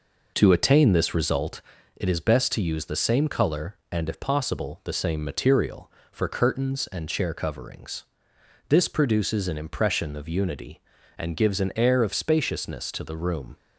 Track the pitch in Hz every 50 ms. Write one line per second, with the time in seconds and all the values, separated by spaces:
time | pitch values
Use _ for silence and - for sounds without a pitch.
0 | _ _ _ _ _ _ _ - 110 95 90 85 - - 135 151 156 117 90 82
1 | - - - 85 78 - 78 71 76 - - - _ - - - _ _ _ -
2 | - 92 90 80 - - 113 131 - - - - 90 85 80 80 - - 78 -
3 | - - 117 135 151 147 - - 110 85 76 76 78 92 - _ _ _ - 85
4 | 82 78 78 _ - - 139 143 - - 90 76 76 69 80 - _ - 80 -
5 | - 87 80 76 76 76 - - - 127 135 120 80 64 50 - - _ _ _
6 | _ _ _ - 95 90 - - 123 127 - - 135 135 135 131 - - - 87
7 | 80 78 - - 92 85 73 - - 80 71 67 62 57 50 - - - - -
8 | - _ _ _ _ _ _ _ _ _ _ _ _ _ 143 175 175 - - -
9 | 147 123 110 107 101 - - 107 95 87 78 76 78 80 - - 110 101 - -
10 | - 76 73 73 71 78 82 92 98 90 73 69 - - - _ _ _ _ _
11 | _ _ _ - 80 85 82 - 110 107 98 95 95 95 - - 117 123 127 131
12 | 117 98 - - - - 160 160 - - - - - - 73 64 - - - -
13 | 82 - 80 80 85 90 87 73 64 57 - _ _ _ _